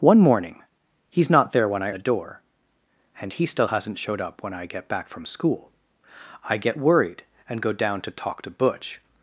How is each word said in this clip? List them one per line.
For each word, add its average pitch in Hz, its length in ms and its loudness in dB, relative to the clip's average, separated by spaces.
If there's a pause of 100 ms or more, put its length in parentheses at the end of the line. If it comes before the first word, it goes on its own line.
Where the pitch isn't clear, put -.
One 180 160 8
morning 117 460 4 (480)
he's 175 180 2
not 151 220 4
there 113 160 2
when 98 160 -2
I 101 100 -6
the 98 80 -10
door, 101 420 -4 (800)
and 98 100 -10
he - 140 -2
still 123 220 0
hasn't 104 320 -6
showed 104 200 -6
up 90 220 -10
when 101 100 -10
I 90 140 -10
get 90 240 -12
back 95 180 -4
from 85 200 -14
school. - 420 -4 (760)
I 110 140 -2
get 110 180 -2
worried 139 460 2 (260)
and 113 140 -8
go 110 100 -2
down 104 300 -2
to - 80 -10
talk - 320 -10
to - 80 -12
Butch. - 500 -2 (240)